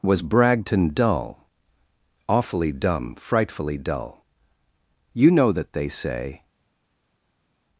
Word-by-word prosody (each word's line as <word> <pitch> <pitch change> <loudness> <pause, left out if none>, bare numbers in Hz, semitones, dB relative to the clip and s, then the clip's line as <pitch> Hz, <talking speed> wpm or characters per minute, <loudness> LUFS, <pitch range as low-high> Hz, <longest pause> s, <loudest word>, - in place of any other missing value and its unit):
"Was 95 -2 +2
Bragton 110 -5 +2
dull?" - - -1 0.8
"Awfully 95 -8 0
dumb; 65 -2 -3
frightfully 75 -1 -2
dull." 70 - -8 0.9
"You 145 +8 +7
know 140 -10 +5
that - - -6
they 70 0 -4
say?" 60 0 -7
90 Hz, 90 wpm, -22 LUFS, 70-115 Hz, 0.9 s, You